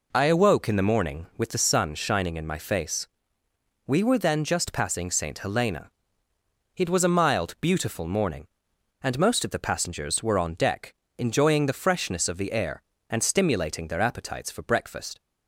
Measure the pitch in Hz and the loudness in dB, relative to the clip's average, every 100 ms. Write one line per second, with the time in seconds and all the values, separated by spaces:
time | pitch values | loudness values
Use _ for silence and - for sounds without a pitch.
0 | _ 127 143 165 202 151 - 101 98 113 | _ 2 4 6 6 6 4 2 4 4
1 | 85 104 85 - 117 - - 131 90 76 | 2 -4 -12 -6 -4 0 2 2 0 -4
2 | - 104 87 80 80 78 - 101 78 - | 0 2 2 -2 -6 -6 -2 -2 -2 -6
3 | - _ _ _ _ _ _ _ - 147 | -8 _ _ _ _ _ _ _ -2 0
4 | 220 254 170 151 151 170 - - 104 - | 2 2 2 0 0 -2 -2 -2 -2 -2
5 | 87 - 76 67 101 110 120 80 - _ | -2 -2 -4 -6 -4 0 0 -4 -10 _
6 | _ _ _ _ _ _ _ - 175 185 | _ _ _ _ _ _ _ -4 0 2
7 | 175 175 160 110 85 - 160 185 107 - | 4 4 4 2 -2 -2 0 2 0 -4
8 | 82 101 101 71 76 _ _ _ _ _ | -2 0 0 -2 -14 _ _ _ _ _
9 | 135 127 196 240 117 87 - 90 - 80 | -4 2 2 2 -2 -4 -2 -2 -4 -6
10 | 73 - 110 98 85 85 131 - - _ | -4 -2 0 2 0 0 0 -2 -12 _
11 | _ - 120 120 151 151 143 135 190 175 | _ -6 -2 2 4 4 0 0 -2 -2
12 | - 87 - 87 98 113 85 - _ _ | -4 -2 -4 -2 -4 -2 -4 -6 _ _
13 | _ 113 - - 185 104 78 - 80 82 | _ -2 0 2 2 0 -2 -6 -6 -2
14 | 117 - - 62 - - - 117 - - | -2 -2 -10 -10 -10 -12 -2 -2 -2 -12
15 | - - _ _ | -12 -16 _ _